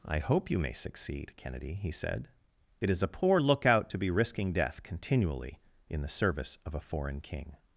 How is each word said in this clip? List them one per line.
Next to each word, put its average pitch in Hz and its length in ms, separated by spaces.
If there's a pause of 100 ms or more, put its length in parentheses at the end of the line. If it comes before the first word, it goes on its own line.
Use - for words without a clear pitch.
"I 78 140
hope 135 320
you - 80
may 65 140
succeed, - 640
Kennedy," 65 360
he 98 180
said. 98 360 (540)
"It 98 80
is 92 120
a 98 60
poor 185 320
lookout 135 520
to 98 80
be 92 120
risking 98 440
death 80 280
continually 78 760 (300)
in 76 120
the 71 60
service 78 560
of 78 100
a 73 60
foreign 69 400
king. 73 380 (180)